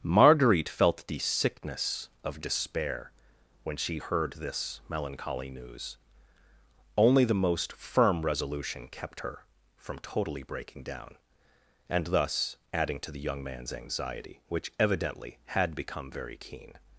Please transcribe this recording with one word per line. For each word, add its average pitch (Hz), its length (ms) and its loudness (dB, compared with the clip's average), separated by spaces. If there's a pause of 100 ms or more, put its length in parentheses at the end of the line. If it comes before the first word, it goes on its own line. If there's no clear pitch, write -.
Marguerite 117 640 8
felt - 380 2
the - 140 -4
sickness - 880 -4 (140)
of 76 180 -4
despair 71 680 -4 (520)
when 76 140 -4
she 80 220 -4
heard 80 380 -2
this - 540 -8
melancholy 69 600 -4
news. 62 480 -12 (1000)
Only 127 280 8
the 110 100 4
most 90 380 2
firm 92 520 2
resolution 73 600 -2
kept - 340 -10
her - 260 -8 (340)
from - 220 -8
totally 80 420 -4
breaking 65 400 -10
down, 64 340 -10 (720)
and 85 200 0
thus - 480 0 (180)
adding 76 260 0
to - 100 -10
the 71 100 -8
young 69 220 -4
man's 64 300 -8
anxiety, 62 760 -8
which - 300 -2
evidently 90 680 0
had 87 280 0
become 71 360 -6
very 62 300 -8
keen. - 320 -14 (260)